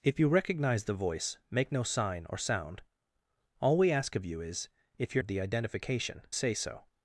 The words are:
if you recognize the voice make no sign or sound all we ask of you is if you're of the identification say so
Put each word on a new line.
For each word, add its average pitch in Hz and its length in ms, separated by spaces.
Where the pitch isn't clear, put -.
if 143 160
you 151 100
recognize 147 560
the 104 100
voice 90 420
make 127 200
no 131 120
sign 95 440
or 90 100
sound 90 440
all 139 180
we 185 140
ask 139 240
of 95 100
you 82 160
is 82 260
if - 160
you're 131 100
of 104 100
the 95 140
identification 113 800
say 120 220
so - 320